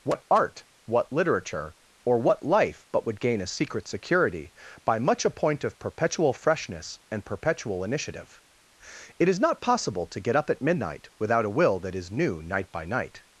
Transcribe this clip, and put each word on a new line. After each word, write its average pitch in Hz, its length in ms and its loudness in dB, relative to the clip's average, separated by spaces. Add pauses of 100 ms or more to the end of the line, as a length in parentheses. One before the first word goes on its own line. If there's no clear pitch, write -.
What 139 280 -2
art, 190 340 2 (200)
what 117 260 2
literature, 98 640 -2 (300)
or 120 120 4
what 139 240 2
life 151 500 0
but - 140 0
would 107 140 -4
gain 120 200 0
a 92 60 -4
secret - 420 -6
security 104 640 0 (320)
by 113 140 2
much 147 280 0
a 220 40 4
point 151 340 0
of 110 140 -4
perpetual 151 560 0
freshness - 680 -2 (120)
and 107 120 -4
perpetual 104 600 -4
initiative? 98 580 -8 (760)
It 175 100 6
is 185 100 0
not 311 220 2
possible 104 460 0
to - 120 -10
get 117 160 0
up 147 140 2
at 143 100 0
midnight 127 500 -2 (100)
without 113 260 2
a 101 60 -2
will 113 300 4
that 92 120 -6
is 90 160 -6
new 110 320 -2
night 92 300 -4
by 82 120 -8
night. 92 400 -6 (160)